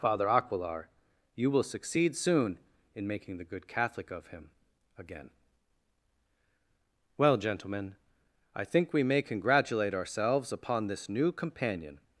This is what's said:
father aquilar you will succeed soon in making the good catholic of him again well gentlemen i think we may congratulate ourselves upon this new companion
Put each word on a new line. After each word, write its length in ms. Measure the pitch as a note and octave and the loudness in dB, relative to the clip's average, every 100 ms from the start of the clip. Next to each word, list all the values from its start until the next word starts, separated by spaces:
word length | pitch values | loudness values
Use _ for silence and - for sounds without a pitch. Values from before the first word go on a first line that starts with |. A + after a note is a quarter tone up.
father 260 | A#2 G#2+ G2+ | 2 2 4
aquilar 600 | B2 - G2 F2 E2 - _ _ _ _ | 4 2 -4 -4 -6 -10 _ _ _ _
you 160 | - B2+ | -2 2
will 100 | C#3 | 2
succeed 560 | - G#2 - D#3+ E3+ C3+ | 2 -6 -4 0 0 0
soon 400 | F3+ E3 G#2+ F2 _ _ _ | 2 2 2 -4 _ _ _
in 100 | A2 | -8
making 320 | G2+ G#2 - F2+ | -6 -6 -8 -12
the 60 | |
good 240 | E2+ F#2+ - | -10 -12 -6
catholic 420 | - A#2+ - - | -2 -2 -2 -10
of 180 | F2 - | -12 -12
him 220 | E2 D#2 _ _ _ _ - | -18 -18 _ _ _ _ -18
again 320 | F2 E2 C2+ _ _ _ _ _ _ _ _ _ _ _ _ _ _ _ _ _ _ - | -14 -14 -16 _ _ _ _ _ _ _ _ _ _ _ _ _ _ _ _ _ _ 4
well 200 | D3 B2 | 4 6
gentlemen 600 | A2 G2 G2 G2+ G2 G2 _ _ _ _ _ | 2 -2 -4 -4 -6 -12 _ _ _ _ _
i 80 | - | -10
think 300 | G2+ E3+ F3 | 2 2 2
we 100 | D3+ | 2
may 180 | B2+ C#3 | 4 2
congratulate 720 | - G#2+ G2+ C#3 C3+ A2+ G2+ | 2 -2 4 4 4 0 0
ourselves 580 | F#2+ F2+ - A2 C#3 B2 | -2 -4 -2 2 0 -2
upon 360 | - - A#2 G#2 | -8 -2 -2 0
this 200 | G2 - | -4 -4
new 240 | G#2 E3 | 0 0
companion 680 | - E3+ - A#2+ F#2 D2+ C#2+ _ _ | 0 -8 -4 -4 -4 -8 -16 _ _